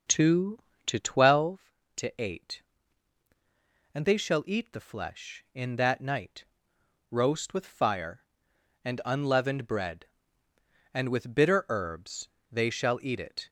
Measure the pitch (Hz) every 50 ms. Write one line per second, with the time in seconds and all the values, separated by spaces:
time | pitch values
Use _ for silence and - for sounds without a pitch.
0 | _ - - - 156 160 170 180 190 202 214 - _ _ _ _ _ - - 113
1 | - - - 135 131 135 143 147 156 170 190 - _ _ _ _ _ _ _ -
2 | - 117 - - 117 98 82 - _ - - - _ _ _ _ _ _ _ _
3 | _ _ _ _ _ _ _ _ _ _ _ _ _ _ _ _ _ _ _ 147
4 | 151 196 208 208 - - 175 151 151 - 202 226 240 _ - 107 - - - 104
5 | 101 82 - - - - - - _ _ _ 127 127 127 123 117 127 127 131 -
6 | 131 135 139 123 92 - _ - - _ _ _ _ _ _ _ _ _ _ _
7 | _ _ 117 120 120 139 156 160 - - - 190 - - - - 139 110 101 92
8 | 82 82 - - _ _ _ _ _ _ _ _ _ _ _ _ _ 127 127 120
9 | - 123 131 139 143 135 131 131 123 135 135 139 123 - 110 104 92 85 82 82
10 | - _ _ _ _ _ _ _ _ _ _ _ _ _ _ _ _ _ _ 131
11 | 131 123 123 120 - 123 113 143 151 165 190 196 - - 113 104 90 82 82 80
12 | 98 - - - - _ _ _ _ _ 110 117 117 117 - - - 123 123 -
13 | - 135 123 107 85 - _ - - -